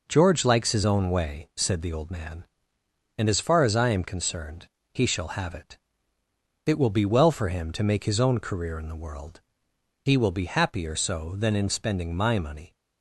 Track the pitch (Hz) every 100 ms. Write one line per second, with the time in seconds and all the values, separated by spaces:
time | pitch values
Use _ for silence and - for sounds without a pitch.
0 | _ 143 185 170 123 117 - 113 104 101
1 | 92 90 78 73 - - - 90 85 78
2 | 78 90 80 82 - _ _ _ _ _
3 | _ - 110 104 - 170 127 107 123 98
4 | 90 92 - 87 78 85 - _ _ -
5 | 123 - 85 - 90 - - - _ _
6 | _ _ _ _ _ _ - 151 123 101
7 | 101 117 165 - 98 87 82 - 104 104
8 | - 104 131 120 - 92 85 80 78 80
9 | 80 73 76 - _ _ _ _ _ _
10 | - 135 107 90 90 - 170 98 80 78
11 | - 82 80 98 110 104 98 - 113 98
12 | 82 85 110 110 76 76 78 _ _ _